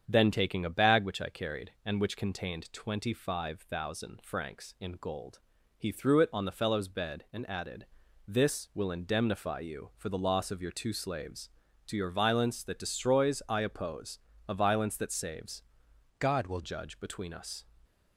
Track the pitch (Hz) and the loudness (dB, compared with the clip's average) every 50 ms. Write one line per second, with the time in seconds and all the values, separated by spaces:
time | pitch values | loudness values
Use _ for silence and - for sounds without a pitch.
0 | _ - 107 113 110 107 98 113 98 90 - 92 87 85 85 - 107 110 110 113 | _ 6 8 8 8 8 6 4 2 2 2 -2 -2 -2 4 6 8 8 8 8
1 | 98 95 - - 85 - - - 92 78 73 65 - - - _ _ 107 101 101 | 4 0 -4 -4 -6 -6 -6 -6 -6 -4 -4 -6 -8 -12 -16 _ _ -2 2 2
2 | 104 98 - - - 98 90 - - 92 85 82 - - - - - 113 104 104 | 2 0 0 -2 -2 -4 -2 -4 -6 -6 -6 -6 -8 -12 -16 -10 -6 -4 -4 -2
3 | - 120 110 - - - 90 87 85 80 80 - - - 87 82 78 76 80 - | -2 -4 -4 -4 -4 -4 -4 -2 -4 -4 -8 -8 -8 -6 -6 -4 -4 -6 -6 -8
4 | - - 65 - - - - 95 76 65 53 - - - - _ 95 92 90 - | -10 -12 -14 -16 -12 -6 -6 -4 -4 -6 -10 -14 -18 -18 -14 _ -8 -8 -8 -8
5 | - - 80 73 58 - - - _ _ _ _ _ _ _ _ - 107 95 - | -8 -8 -8 -8 -10 -12 -16 -20 _ _ _ _ _ _ _ _ -4 -4 -4 0
6 | - 131 143 151 165 - - 104 98 95 - - 117 110 110 107 98 92 95 98 | 4 6 6 6 6 4 2 -2 -2 -2 -2 0 2 2 2 2 0 -4 -4 -4
7 | 90 78 71 65 - _ - 110 123 - 98 90 87 76 60 - - - - - | -4 -4 -6 -10 -12 _ -10 -10 -8 -6 -6 -6 -6 -8 -10 -14 -16 -18 -20 -20
8 | - _ - - - - 101 123 139 147 - - - _ _ - 101 92 87 87 | -20 _ -20 -20 -14 -2 2 4 4 4 2 -2 -10 _ _ 0 0 0 0 -2
9 | 87 87 104 110 120 113 101 - - 85 73 67 82 82 78 69 - - - _ | -2 0 2 4 4 4 2 0 -2 -6 -4 -4 -6 -6 -8 -8 -10 -14 -18 _
10 | - 107 95 92 92 92 92 95 92 - 101 87 90 85 - - - 117 107 - | -4 -4 -2 2 2 4 2 2 2 -2 -6 -6 -6 -6 -6 -4 -4 -4 -4 -4
11 | - 95 87 78 71 73 64 - - - - - _ _ _ - _ - - 104 | -4 -6 -6 -6 -8 -10 -12 -14 -16 -16 -20 -20 _ _ _ -20 _ -4 -2 -2
12 | 95 90 87 101 104 110 117 117 120 120 117 - - - 90 - - - - - | -2 0 2 4 4 4 6 4 2 2 0 -4 -8 -8 -8 -6 -6 -6 -6 0
13 | - 123 131 135 139 143 143 - - - 113 107 110 101 - - 98 85 76 60 | 4 4 6 6 6 4 2 -2 -4 -2 0 0 0 -2 -4 -4 -6 -6 -6 -8
14 | - - - - _ - - - - - 101 92 104 101 107 110 107 107 - - | -10 -12 -14 -14 _ -20 -20 -16 -8 -6 0 2 4 4 4 4 2 0 -2 -4
15 | 107 - - - - 85 80 - - - - - _ _ _ _ _ _ - - | -4 -4 -4 -6 -4 -6 -8 -8 -10 -12 -12 -14 _ _ _ _ _ _ -20 -20
16 | _ _ _ _ - 135 143 135 107 90 92 90 80 - 85 80 80 80 - - | _ _ _ _ 0 2 2 2 0 -2 -4 -4 -4 -6 -8 -8 -8 -10 -10 -10
17 | 98 98 - - 95 85 82 - - - - - - - - - - _ _ _ | -10 -10 -8 -8 -8 -8 -8 -10 -10 -10 -12 -12 -14 -18 -20 -20 -20 _ _ _
18 | _ _ _ | _ _ _